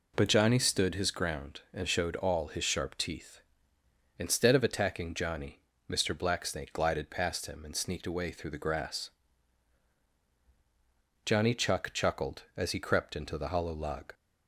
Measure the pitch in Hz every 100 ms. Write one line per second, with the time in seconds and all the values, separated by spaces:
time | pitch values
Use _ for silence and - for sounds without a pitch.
0 | _ - 104 107 110 123 - - 92 92
1 | 92 - 87 76 69 - _ 104 90 -
2 | 85 82 95 87 78 85 - - 69 -
3 | - 76 - - _ _ _ _ _ _
4 | _ - 87 - 117 135 117 - 98 -
5 | 85 82 85 80 71 - _ _ - 87
6 | - 78 90 87 - 71 71 - 80 80
7 | 73 - 87 - - 73 76 76 - 87
8 | 95 85 87 - 80 73 78 80 - -
9 | - _ _ _ _ _ _ _ _ _
10 | _ _ _ _ _ _ _ _ _ _
11 | _ _ - 107 113 127 - 92 - -
12 | 92 - 69 - - - 90 101 - 92
13 | - - 76 78 71 87 85 78 76 67
14 | - - _ _